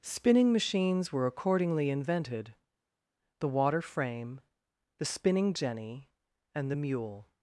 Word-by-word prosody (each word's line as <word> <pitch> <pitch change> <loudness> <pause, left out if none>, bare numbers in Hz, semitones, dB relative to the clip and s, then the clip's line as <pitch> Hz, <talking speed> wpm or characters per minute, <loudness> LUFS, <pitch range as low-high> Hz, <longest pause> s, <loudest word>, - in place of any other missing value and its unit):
Spinning 245 0 +5
machines 185 -5 +1
were 130 -2 0
accordingly 165 0 +1
invented: 135 -7 -4 0.8
the 150 - -1
water 140 +4 +2
frame, 125 -5 -6 0.6
the - - -4
spinning 190 +1 +1
jenny, 125 -2 -6 0.4
and 140 -2 -4
the 140 - -1
mule. 115 -8 -5
140 Hz, 115 wpm, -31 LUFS, 125-185 Hz, 0.8 s, Spinning